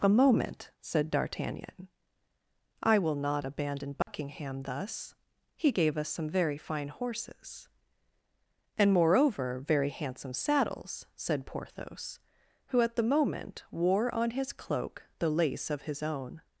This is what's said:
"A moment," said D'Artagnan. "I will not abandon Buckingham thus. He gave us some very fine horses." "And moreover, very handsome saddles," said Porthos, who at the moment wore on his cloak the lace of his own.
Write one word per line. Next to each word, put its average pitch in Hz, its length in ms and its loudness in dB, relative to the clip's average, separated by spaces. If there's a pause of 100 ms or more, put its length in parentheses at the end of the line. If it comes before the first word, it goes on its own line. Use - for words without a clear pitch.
"A 196 60 6
moment," 220 600 4 (100)
said 156 300 0
D'Artagnan. 135 760 -4 (920)
"I 220 160 4
will 160 180 2
not 143 300 -2
abandon 143 480 -4
Buckingham 139 680 -6
thus. 143 500 -8 (420)
He 294 160 2
gave 156 240 2
us 151 140 -2
some 156 180 -4
very 160 300 0
fine 147 300 -4
horses." - 840 -8 (1080)
"And 202 140 6
moreover, 170 680 4
very 143 320 2
handsome 131 420 -6
saddles," - 720 -2 (100)
said 143 300 -2
Porthos, - 760 -10 (480)
who 247 140 2
at 233 140 0
the 226 80 2
moment 240 680 0
wore 185 440 0
on 233 180 0
his 262 220 -4
cloak - 500 -4 (160)
the 170 100 0
lace 151 400 0
of 147 140 -4
his 147 180 -6
own. 147 400 -6 (200)